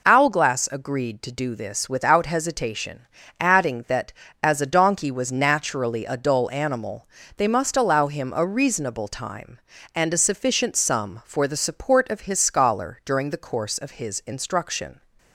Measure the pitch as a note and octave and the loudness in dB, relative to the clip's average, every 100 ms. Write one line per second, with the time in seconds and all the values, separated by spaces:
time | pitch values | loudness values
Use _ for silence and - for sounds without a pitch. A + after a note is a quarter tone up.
0 | F#3+ A#3+ C#4+ G3 C#3+ B2+ - C#3 C3+ C#3 | 6 6 6 4 2 2 -4 -6 -4 -4
1 | A#2+ G#2+ - A#2+ B2+ A2 G#2 G#2 - C3 | -4 -6 -12 -6 -6 -4 -8 -6 -4 0
2 | B2 E3 D3+ E3 D#3+ - A#2+ G#2+ - - | 4 4 4 -4 -4 -4 -6 -6 -10 -12
3 | _ _ - _ E3+ F#3+ E3+ A#2+ - B2+ | _ _ -20 _ 6 6 4 -4 -2 -2
4 | - _ - _ D#3 D3 C#3 F3 F#3+ G3 | -2 _ -20 _ 0 2 2 4 4 2
5 | C#3+ B2+ B2+ C3 C#3+ D3 - C#3+ A#2+ A#2 | -4 -4 -4 0 2 2 -2 -4 -2 -2
6 | G#2+ B2+ C#3 C3 A#2+ C3+ D3+ B2 G#2+ G#2 | -6 -2 2 2 0 -2 -4 -4 -8 -12
7 | _ - - - G#3 A#3+ C4+ C4+ A3 D3+ | _ -20 -20 -4 0 0 0 0 2 4
8 | C#3+ D3 C3 - F3 G#3+ C#4 F#3+ C3+ A2+ | 2 -2 -4 -2 -2 2 0 0 -4 -4
9 | G#2 - A2 G#2 - A#2+ _ - - E3+ | -8 -8 -10 -12 -16 -20 _ -20 -10 -4
10 | D#3+ E3 - G3 C4 - A#3 - - B2 | -2 0 0 0 0 0 -2 -2 0 0
11 | G#2 F2 - - C#3 D3 - - - C4 | -2 -12 -8 -2 -2 -2 -6 -6 2 2
12 | B3+ G#3 - F#3+ - - B2+ G2 F2 A#2+ | 2 -6 -4 -2 0 4 2 2 -6 -10
13 | - C3+ C#3+ - - A#2+ G#2 - C#3 - | -4 -2 -2 -8 -6 -6 -4 -6 -10 -10
14 | A2+ G2 - B2+ - F#3 - - C#2 B1+ | -8 -8 -10 -10 -2 -4 -2 -8 -8 -14
15 | _ _ _ | _ _ _